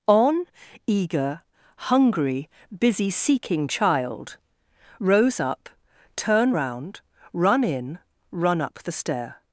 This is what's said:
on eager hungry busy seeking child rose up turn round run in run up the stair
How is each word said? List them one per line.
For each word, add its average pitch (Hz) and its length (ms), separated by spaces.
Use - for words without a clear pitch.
on 269 380
eager 165 540
hungry 160 600
busy 208 320
seeking 185 580
child 139 720
rose 208 380
up - 300
turn 233 360
round 139 520
run 202 320
in 139 340
run 175 300
up - 220
the 170 80
stair 123 480